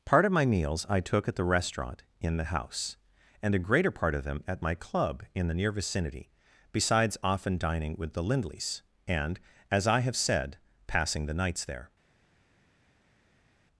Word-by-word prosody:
Part - - +8
of 210 - +4
my 160 -6 +5
meals 85 - +1
I 100 -3 +3
took 95 +4 0
at - - -1
the 95 - 0
restaurant 90 -7 0 0.2
in 80 -1 -1
the 80 0 -2
house, 80 -3 -3 0.5
and 105 -1 +2
a 100 - +3
greater 140 - +4
part 80 -3 0
of 70 -2 -3
them 70 0 -5
at 95 -1 -4
my 80 0 0
club - - -2
in 90 -3 -1
the 80 - -1
near 100 +5 +1
vicinity, 95 -5 -3 0.4
besides 110 -3 +4
often 95 -1 0
dining 80 -1 -2
with 80 -1 -6
the 85 - -2
Lindleys, 130 +5 -1 0.2
and, 75 +6 -1 0.3
as 100 +2 +3
I 110 +3 +6
have 125 -1 0
said, 70 +1 +2 0.3
passing 75 -1 +1
the 75 - -4
nights 90 +1 -1
there. - - -10
90 Hz, 175 wpm, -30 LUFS, 80-100 Hz, 0.5 s, Part